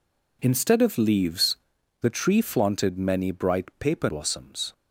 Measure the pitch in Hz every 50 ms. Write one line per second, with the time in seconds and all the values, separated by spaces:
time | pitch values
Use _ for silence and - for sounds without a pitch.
0 | _ _ _ _ _ _ _ _ - 127 127 - - - 226 226 247 233 - -
1 | 110 107 107 98 92 85 80 98 - - - _ _ _ _ _ _ _ _ _
2 | - 120 - - - 180 196 220 220 - - 127 107 101 104 - - 98 90 92
3 | 95 95 92 92 92 92 87 - - 92 90 95 90 - _ _ - 147 165 -
4 | - 113 80 76 76 - - - 64 67 - - - - _ _ _ _